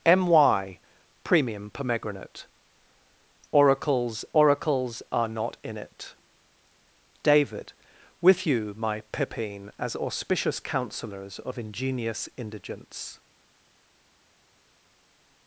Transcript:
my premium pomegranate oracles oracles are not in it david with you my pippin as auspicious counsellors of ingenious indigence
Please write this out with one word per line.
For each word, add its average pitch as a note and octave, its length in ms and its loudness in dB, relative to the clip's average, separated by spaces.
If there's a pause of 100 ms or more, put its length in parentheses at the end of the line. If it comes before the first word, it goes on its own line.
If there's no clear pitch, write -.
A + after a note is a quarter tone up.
my D3+ 760 4 (440)
premium A2+ 500 0
pomegranate A2+ 760 -6 (1040)
oracles C3+ 800 2
oracles C#3+ 800 2
are A#2 160 0
not A2+ 360 -4
in A2+ 120 -8
it - 380 -12 (1080)
david D3 480 2 (500)
with F#3 240 6
you A2 320 0
my A2 240 -2 (100)
pippin G#2 680 -6
as B2 160 -6
auspicious D3 640 -4
counsellors G#2 800 -8
of B2+ 180 -8
ingenious A#2 800 -6
indigence - 800 -10 (2250)